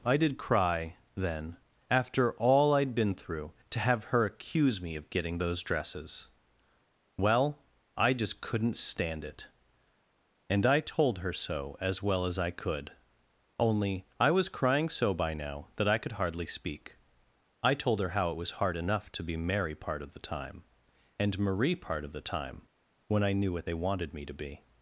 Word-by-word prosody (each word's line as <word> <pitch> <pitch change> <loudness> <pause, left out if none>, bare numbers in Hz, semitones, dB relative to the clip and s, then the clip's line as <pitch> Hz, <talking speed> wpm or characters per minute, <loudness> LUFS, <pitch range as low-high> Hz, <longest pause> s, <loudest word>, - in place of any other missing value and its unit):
I 125 +4 +5
did 155 -3 +2
cry, 85 -7 +1 0.2
then. 85 -3 -4 0.3
After 130 -1 +3
all 135 +5 +6
I'd 140 -4 +3
been 110 -4 +2
through, 80 -4 -8 0.2
to - - +1
have 125 -3 +2
her 120 -2 +4
accuse 130 - +1
me 85 -2 -6
of 75 0 -10
getting 85 -2 -1
those 85 0 -1
dresses! - - -2 0.9
Well, 125 +9 +3 0.3
I 120 +3 +5
just 110 -5 -2
couldn't 115 0 -1
stand 80 -2 +1
it. 75 - -8 1.0
And 100 +1 +3
I 135 +4 +7
told 145 - +1
her 90 -1 -3
so 70 -3 -2
as 95 0 +1
well 95 -3 +1
as 90 +1 -1
I 85 -2 +1
could, 85 - -5 0.7
only 100 -4 +1
I 145 - +7
was 185 +2 +3
crying 140 +5 +2
so 125 -10 +1
by 80 -3 -1
now 75 -1 -8
that 105 - +1
I 105 +2 +5
could 115 - -7
hardly 85 -5 -3
speak. 75 - -6 0.6
I 130 +2 +5
told 125 -6 +1
her 95 -2 0
how 95 -2 +1
it 85 - -4
was 85 +1 -3
hard 95 -4 -1
enough 105 +5 -2
to 95 - -5
be 85 0 -4
Mary 85 -1 -1
part - - -6
of - - -12
the - - -16
time, - - -8 0.5
and 100 -2 0
Marie 100 - +2
part 75 - -5
of 75 - -13
the 75 - -8
time, - - -5 0.5
when 105 -1 +3
I 100 -1 +2
knew 100 -2 +1
what 85 -2 -5
they 85 - -3
wanted 90 -1 -2
me 75 -2 -9
to 75 - -10
be. 70 0 -10
95 Hz, 185 wpm, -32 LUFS, 85-120 Hz, 1.0 s, I